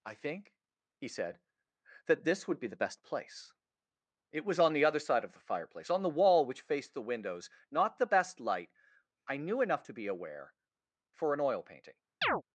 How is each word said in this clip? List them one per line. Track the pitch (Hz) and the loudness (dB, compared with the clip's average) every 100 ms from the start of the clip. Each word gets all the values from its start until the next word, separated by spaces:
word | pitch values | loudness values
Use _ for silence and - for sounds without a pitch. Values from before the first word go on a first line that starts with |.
"I | - | -14
think," | 110 147 185 - _ _ _ _ _ | -8 -8 -8 -12 _ _ _ _ _
he | 120 | -10
said, | - 87 - _ _ _ _ _ - - | -6 -6 -6 _ _ _ _ _ -16 0
"that | 160 | 0
this | 156 196 - | 2 -2 -2
would | - | -4
be | 117 | -6
the | 90 | -2
best | 98 - | -4 -4
place." | _ 139 - - - _ _ _ _ _ _ _ _ | _ -8 -8 -18 -20 _ _ _ _ _ _ _ _
It | 151 | -6
was | 208 170 | -2 4
on | 165 | 4
the | 151 | 6
other | 151 147 | 4 4
side | - 123 | 2 0
of | 95 | 0
the | - | -14
fireplace, | - 92 78 82 82 | -6 -6 -6 -12 -2
on | 180 | 0
the | 185 151 | 0 4
wall | 196 170 | 6 6
which | 131 127 | 4 -4
faced | - 147 - | -2 -4 -2
the | 135 | -10
windows, | 110 120 101 87 - - _ | -6 -4 -4 -8 -12 -20 _
not | 147 208 - | 0 0 0
the | 233 | 4
best | 190 175 - | 4 2 -6
light, | 110 92 87 _ _ _ _ _ - | -2 -2 -4 _ _ _ _ _ -8
I | 139 | -6
knew | 160 240 | -4 -2
enough | 220 147 | 0 0
to | - | -4
be | 120 101 | -8 -6
aware, | 92 82 73 71 _ _ _ _ _ _ | -6 -8 -12 -16 _ _ _ _ _ _
for | _ 156 | _ -2
an | 143 | 0
oil | 143 101 | 0 -2
painting. | - 73 - - _ _ - - _ | -6 -20 -20 -20 _ _ -4 -4 _